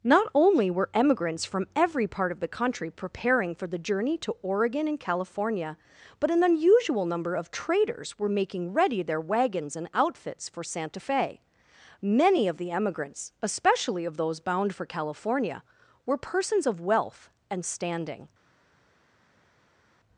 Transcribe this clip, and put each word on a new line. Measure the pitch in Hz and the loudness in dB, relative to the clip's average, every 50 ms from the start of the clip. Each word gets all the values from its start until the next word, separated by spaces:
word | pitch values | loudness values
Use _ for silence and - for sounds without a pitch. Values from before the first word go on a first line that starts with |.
| - | 6
Not | 233 277 370 440 - - | 6 6 6 6 4 4
only | 285 320 392 403 269 202 185 | 6 6 8 6 6 2 2
were | 175 180 196 - - | 2 0 -2 0 2
emigrants | 214 254 294 262 - 170 165 160 160 - | 4 4 4 4 2 0 -4 -2 -4 -8
from | - - 190 190 _ _ | -4 -2 -4 -4 _ _
every | 285 339 349 320 277 214 | 0 0 2 2 -2 -2
part | - - - 185 175 | -2 0 -2 -2 -2
of | 175 190 | -2 -4
the | 175 | -6
country | 165 - - 233 254 240 - 160 165 | -8 -4 -2 -2 -2 -2 -4 -8 -8
preparing | - - - - - - - 240 262 247 190 175 165 | -8 -10 -10 -10 -10 -4 0 2 2 2 2 -2 -4
for | - 190 | -6 -6
the | 170 180 | -6 -6
journey | 175 160 - 202 190 214 277 330 320 | -6 -2 -2 -2 0 0 -2 -2 -4
to | - - - _ | -4 -6 -8 _
Oregon | - 185 196 202 226 240 214 285 311 | -4 -4 0 0 0 0 0 -2 -2
and | 311 302 - | -2 -4 -4
California, | - - 175 180 185 - _ 208 208 226 226 185 160 156 151 _ _ _ _ - - - - _ | -2 -2 -2 -2 -2 -6 _ -4 -2 -2 -2 -4 -4 -6 -10 _ _ _ _ -20 -20 -20 -4 _
but | 294 311 | 0 2
an | 339 339 349 | 4 4 4
unusual | 359 339 311 311 349 415 494 480 - 262 208 185 | 4 4 4 6 6 6 6 6 2 -2 0 0
number | 170 170 175 165 170 180 | -2 -2 -2 -2 -2 -4
of | 165 175 - | -4 -6 -6
traders | - - - - 330 403 427 - - - - - - | -10 -8 -4 0 2 2 2 0 -2 -8 -10 -14 -6
were | - 208 202 | -4 -2 0
making | 202 202 196 190 - 180 175 175 196 | 0 0 -2 -2 -4 -6 -6 -2 0
ready | 294 359 339 247 190 175 | 0 2 2 0 -2 -2
their | 160 156 156 | -2 -2 -4
wagons | 160 160 208 233 262 240 190 175 151 147 - | -2 -2 0 0 0 0 0 -4 -6 -6 -8
and | 165 170 170 - | -8 -10 -4 0
outfits | 214 277 339 - - - 160 - _ - - | 0 0 0 0 -8 -12 -12 -12 _ -14 -12
for | _ 170 165 | _ -10 -10
Santa | - - 175 160 151 - | -8 -6 -6 -8 -6 -8
Fe. | 190 - - 277 269 196 - - _ _ _ _ _ _ _ _ - - - - _ | -10 -4 -2 0 0 0 -2 -6 _ _ _ _ _ _ _ _ -20 -20 -20 -16 _
Many | - 202 208 247 320 392 392 330 220 | -2 2 4 4 6 6 4 4 2
of | 180 160 165 | 0 0 -2
the | 175 175 | -6 -4
emigrants, | 170 185 214 202 160 - 147 139 131 - - - _ _ | -2 0 -2 -2 -2 -4 -6 -8 -8 -14 -16 -16 _ _
especially | - 208 - - - 359 480 - - - 196 180 165 | -6 -6 -6 2 2 2 2 4 0 -4 -4 -2 -4
of | 170 156 | -4 -2
those | 160 160 160 160 156 | -2 -2 -2 -2 -4
bound | _ 185 180 185 202 202 | _ -2 0 0 0 -2
for | 180 - - | -2 -6 -10
California, | _ - 175 156 151 147 - - 208 240 277 247 170 139 - - _ _ _ _ _ _ _ _ | _ -6 -6 -4 -4 -6 -6 -4 -2 -2 0 0 -2 -4 -8 -14 _ _ _ _ _ _ _ _
were | - 277 | -4 -4
persons | 277 - - - 370 370 - 440 403 311 | -2 -4 -4 -2 -2 0 2 0 2 2
of | 269 202 165 | 0 -2 -2
wealth | 170 185 220 220 135 98 - - - - _ _ _ _ | 0 2 2 2 2 -2 -10 -18 -20 -20 _ _ _ _
and | 196 180 170 | -8 -6 -6
standing. | - - - 185 175 170 165 165 156 127 - 143 - _ _ _ _ _ _ _ _ _ _ _ _ _ _ _ _ _ _ _ _ _ _ _ _ _ _ _ _ _ _ _ _ _ _ _ _ _ | -8 -8 -6 -4 -4 -4 -4 -4 -6 -8 -12 -14 -20 _ _ _ _ _ _ _ _ _ _ _ _ _ _ _ _ _ _ _ _ _ _ _ _ _ _ _ _ _ _ _ _ _ _ _ _ _